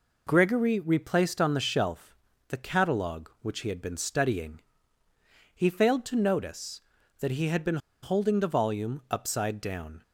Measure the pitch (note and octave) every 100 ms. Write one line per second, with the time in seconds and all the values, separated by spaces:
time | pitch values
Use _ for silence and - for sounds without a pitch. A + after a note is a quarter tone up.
0 | _ _ - D#3+ F#3 B3 A#3 A3 D#3+ D#3+
1 | - F3 F3+ - D#3+ C#3+ - - F#2+ E2+
2 | - _ _ _ _ C3 - F#3 F#3 A2+
3 | F2+ D#2+ E2 _ A2 - A2 F2 F2+ E2+
4 | - D3 C3+ F#2+ D#2 D#2 _ _ _ _
5 | _ _ _ _ _ _ F3+ F3+ A3 C4
6 | - A#3+ G3 F3+ E2+ - - - _ _
7 | _ _ C#3 C3 D#3+ E3+ D#3+ D#3+ _ _
8 | - F#3+ G#3 G#3 F#3+ D3 A2 G#2+ G#2+ C#3
9 | _ - - - G#2+ G#2+ G#2 F#2 D#2 E2
10 | _